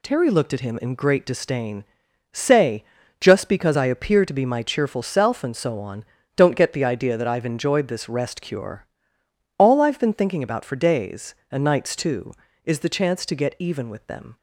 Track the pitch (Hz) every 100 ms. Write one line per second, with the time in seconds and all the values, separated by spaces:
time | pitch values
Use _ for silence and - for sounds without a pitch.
0 | - 294 339 180 139 135 127 117 123 127
1 | 143 139 - 123 - 123 110 101 - _
2 | _ _ _ - - 240 151 107 _ _
3 | _ _ 190 190 - 190 170 147 131 127
4 | - 208 185 139 127 120 113 - 143 127
5 | - 196 214 247 123 113 123 107 101 98
6 | - _ _ - 180 170 165 143 127 120
7 | 127 113 117 123 120 117 143 147 135 113
8 | - 120 123 - - 104 - - _ _
9 | _ _ _ _ _ - 202 285 294 269
10 | 233 208 196 175 117 113 - 131 170 151
11 | 95 104 - - _ 135 147 143 - -
12 | 170 113 - - _ _ - 151 165 -
13 | 185 180 - 143 143 - 175 147 117 107
14 | - - - 117